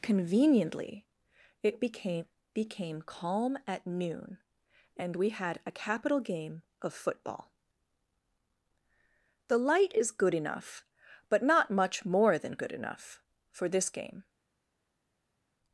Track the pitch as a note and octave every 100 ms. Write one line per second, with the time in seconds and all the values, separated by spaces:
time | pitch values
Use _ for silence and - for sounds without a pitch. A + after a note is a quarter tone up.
0 | - G3+ E3+ G3+ D4+ B3+ D#3+ - - G#3
1 | _ _ _ _ _ _ G#3+ G#3 B3 -
2 | G3 E3+ E3 _ _ A3 A3 - E3 D#3
3 | - - F3 G3+ B3 C4+ - F#3 F3+ F3
4 | F3 D3 - F#3 _ _ _ _ _ -
5 | F3+ E3 G#3 G#3+ F3+ E3 - - G#3 A3+
6 | C#4+ C#4+ G#3+ E3 D#3 D#3+ _ _ E3+ -
7 | - - - - - _ _ _ _ _
8 | _ _ _ _ _ _ _ _ _ _
9 | _ _ _ _ _ A#3+ C4 E4+ G4 -
10 | A3+ - F#3 E3+ - - - - _ _
11 | - - _ G#3 B3+ E4 - G3 F#3 -
12 | F3 F#3 A3 D#3+ - E3 - - A2+ -
13 | - - _ _ _ - F3+ F#3+ F#3 -
14 | - F#3 _ _ _ _ _ _ _ _
15 | _ _ _ _ _ _ _